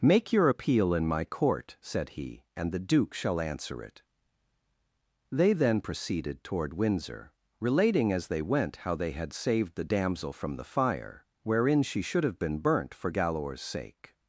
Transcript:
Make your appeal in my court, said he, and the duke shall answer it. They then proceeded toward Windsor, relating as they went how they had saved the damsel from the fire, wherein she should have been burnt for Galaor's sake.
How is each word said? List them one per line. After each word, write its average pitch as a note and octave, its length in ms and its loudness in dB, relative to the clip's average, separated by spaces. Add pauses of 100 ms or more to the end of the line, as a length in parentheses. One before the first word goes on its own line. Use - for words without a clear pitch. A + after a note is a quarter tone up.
Make F#3 300 6
your F#3 160 6
appeal A2+ 460 4
in D#2+ 120 2
my D#2+ 200 0
court, F#2 560 -2
said - 280 -4
he, B1 340 -10 (120)
and E2+ 160 -2
the F2+ 80 -2
duke A2+ 360 2
shall F2+ 260 -2
answer C#2+ 420 -6
it. - 220 -18 (1300)
They F3 220 4
then A#2+ 280 4
proceeded D2 640 -4
toward D#2+ 300 -4
Windsor, E2 580 -2 (280)
relating C3+ 520 2
as F2+ 160 -2
they D#2+ 140 -2
went F#2+ 360 -2
how F2 160 -4
they E2 160 -2
had D2+ 240 -8
saved A2+ 400 -2
the E2+ 100 -6
damsel F2+ 480 -2
from C#2+ 240 -6
the B1 80 -10
fire, D#2 600 -4 (160)
wherein B2 400 2
she G#2+ 200 -2
should F3 200 -2
have A#2 160 -2
been D#2 220 -2
burnt E2+ 340 0
for - 160 -4
Galaor's D#2+ 540 -2
sake. - 560 -12 (120)